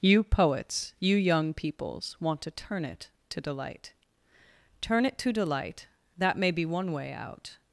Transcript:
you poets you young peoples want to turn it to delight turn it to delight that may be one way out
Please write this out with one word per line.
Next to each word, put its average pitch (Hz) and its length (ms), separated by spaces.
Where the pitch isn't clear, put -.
you 196 200
poets - 760
you 190 160
young 165 380
peoples - 640
want 160 220
to - 80
turn 180 360
it - 240
to - 100
delight 139 540
turn 233 240
it 262 160
to 254 140
delight 151 540
that 185 200
may 185 140
be 170 140
one 175 280
way 135 180
out - 460